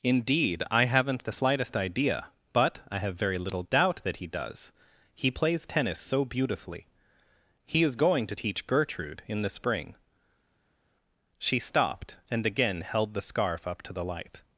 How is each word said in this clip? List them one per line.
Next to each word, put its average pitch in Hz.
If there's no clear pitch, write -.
"Indeed, 123
I 117
haven't 131
the -
slightest 131
idea, 98
but 131
I 101
have 92
very 95
little 92
doubt 165
that 90
he 90
does, -
he 127
plays 160
tennis 123
so 139
beautifully. 117
He 160
is 135
going 143
to 107
teach -
Gertrude, 104
in 107
the 101
spring." -
She -
stopped, -
and 113
again 104
held 107
the 104
scarf 90
up 87
to -
the 87
light. 87